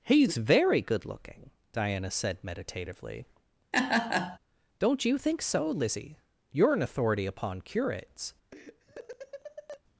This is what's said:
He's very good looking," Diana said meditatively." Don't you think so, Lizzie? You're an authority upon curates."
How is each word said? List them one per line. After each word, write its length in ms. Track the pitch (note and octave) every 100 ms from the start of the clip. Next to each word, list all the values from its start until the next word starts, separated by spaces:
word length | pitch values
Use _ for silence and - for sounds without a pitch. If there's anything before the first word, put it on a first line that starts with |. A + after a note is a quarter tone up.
He's 320 | - D4 A#3+ A#2
very 440 | A2 G3+ F#4 E3
good 240 | - A2
looking," 460 | G#2 G#2 - - - _ _
Diana 380 | A#2 G#2 G2 F#2
said 340 | - G#2 F2+
meditatively." 840 | G2 F2+ F#2+ F#2 F2+ F2 A1 A1 - _ _ _ _ - C4 A3+ - - F3+ - _ _ _ _
Don't 260 | G#3+ C#4
you 140 | A#3 C4+
think 240 | D4+ D#4+
so, 260 | - E3 D#4+
Lizzie? 480 | G#3 A2+ G#2 A2 D#3 _ _ _
You're 200 | C3 B3
an 100 | C4
authority 440 | B2+ - A#2 G#2 G2
upon 340 | - G#2 F#2
curates." 720 | - G#3+ C4+ F#2 - - - _ _ - - _ _ D5 - B4 C5 C#5 D5 D5 D5 C#5 _